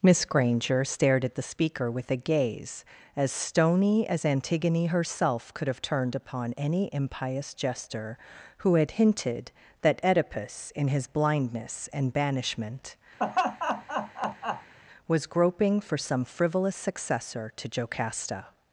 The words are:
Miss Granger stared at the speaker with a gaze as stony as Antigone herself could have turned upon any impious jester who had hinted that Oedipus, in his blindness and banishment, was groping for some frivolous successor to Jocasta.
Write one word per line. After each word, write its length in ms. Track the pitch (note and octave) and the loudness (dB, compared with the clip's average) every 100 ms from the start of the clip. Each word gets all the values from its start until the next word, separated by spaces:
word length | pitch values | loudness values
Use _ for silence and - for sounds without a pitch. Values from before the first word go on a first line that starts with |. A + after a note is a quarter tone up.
Miss 220 | F#3 F3 | 8 6
Granger 580 | - D3 B2 A#2+ - C3 | 4 2 4 2 2 0
stared 400 | C3+ - C#3 C3 | 0 2 4 4
at 120 | B2+ | 2
the 80 | - | -4
speaker 480 | - - D#3+ - A#2+ | -8 -2 -2 0 -2
with 180 | A#2+ - | -2 -2
a 60 | |
gaze 680 | C3 B2 D#3 B2 G#2 - - - - - | -4 2 2 2 -2 -10 -16 -18 -20 -10
as 160 | - C#3 | -2 -2
stony 760 | - - - E3 F3+ G3+ G#3+ - | -2 -2 4 4 4 4 2 0
as 180 | E3+ | 0
Antigone 640 | D3+ C#3 - E3 E3+ E3 E3+ | 2 0 0 0 2 0 0
herself 680 | F3+ E3 - D#3+ A#2 - | 0 -2 0 0 0 -6
could 140 | - C3+ | -6 -4
have 120 | B2+ | -4
turned 360 | - C#3+ B2+ | -2 0 0
upon 400 | B2+ - B2+ A#2+ A#2 | -4 -6 -6 -4 -4
any 320 | C#3+ F3 G3+ | -2 0 -2
impious 600 | C#3+ C#3 - C3 C3 C#3 | -2 -4 -4 -4 -4 -8
jester 600 | - C3+ B2 - A2+ A2 - - - - - | -4 -4 -4 -8 -8 -8 -12 -16 -20 -20 -2
who 160 | G3 E3+ | 2 4
had 160 | D3+ | 2
hinted 600 | - A3 G#3+ B2+ A#2+ A#2+ _ - _ | 4 4 4 -2 -4 -10 _ -20 _
that 180 | D#3 - | 2 4
Oedipus, 680 | F3+ F3+ C#3+ A2+ G#2 - - | 4 4 2 -6 -8 -12 -12
in 140 | - C#3+ | -2 0
his 180 | C#3 B2+ | 0 -2
blindness 840 | D3 D3+ D3+ B2+ A#2 A#2 - - | 0 2 2 0 -4 -8 -12 -8
and 220 | D3 C3 | -2 0
banishment, 840 | C#3+ C#3+ C3+ - - G#2+ C3 - - _ - G3+ F#4 D4+ - D4+ - - D4+ G#3 - F#3+ - A#3 - - - - - - | 0 0 0 -4 -6 -6 -8 -14 -20 _ -6 -2 0 -2 -2 -4 -4 -6 -8 -8 -8 -8 -6 -8 -8 -12 -20 -20 -20 -2
was 180 | E3 - | -2 0
groping 540 | E3+ F3 F3 G3+ G#3 | 2 2 2 2 2
for 180 | - D3 | 0 -4
some 260 | - C3 | 0 -2
frivolous 520 | B2 - F3 F#3 F#3+ - | -2 -2 0 0 -2 -2
successor 760 | - - - A#2+ - B2 A2 - | -6 -6 -4 -4 -4 -10 -10 -10
to 120 | A#2+ | -6
Jocasta. 800 | - A#2 - A2+ - - F#2+ - _ _ | -4 -4 -4 -4 -4 -8 -10 -10 _ _